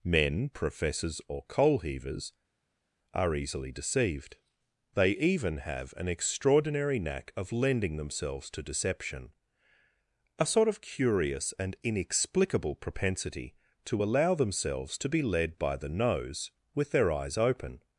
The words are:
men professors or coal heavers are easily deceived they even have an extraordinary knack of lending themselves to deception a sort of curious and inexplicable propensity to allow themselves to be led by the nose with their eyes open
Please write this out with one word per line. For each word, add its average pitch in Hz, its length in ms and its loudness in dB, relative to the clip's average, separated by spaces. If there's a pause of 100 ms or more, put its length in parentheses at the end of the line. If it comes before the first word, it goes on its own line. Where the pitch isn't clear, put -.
men 82 460 2
professors 78 760 -4
or 71 160 -8
coal 143 360 2
heavers 67 540 -6 (800)
are 87 220 2
easily 69 360 -4
deceived 80 680 -2 (580)
they 95 160 6
even 113 480 0
have 67 380 -8
an 90 120 -4
extraordinary 143 920 2
knack 71 380 -6
of 101 160 -6
lending 117 440 0
themselves 73 520 -6
to 76 140 -10
deception 71 680 -6 (1040)
a 156 80 4
sort 220 200 6
of 208 140 0
curious 87 800 2
and 95 240 -4
inexplicable 104 920 0
propensity - 800 -4 (300)
to 104 180 -2
allow 135 320 2
themselves 85 680 -2
to 135 100 -4
be 156 140 0
led 82 360 0
by 69 160 0
the 71 140 -6
nose 80 640 -2 (200)
with 143 200 -2
their 110 180 4
eyes 69 260 -2
open 110 460 0 (160)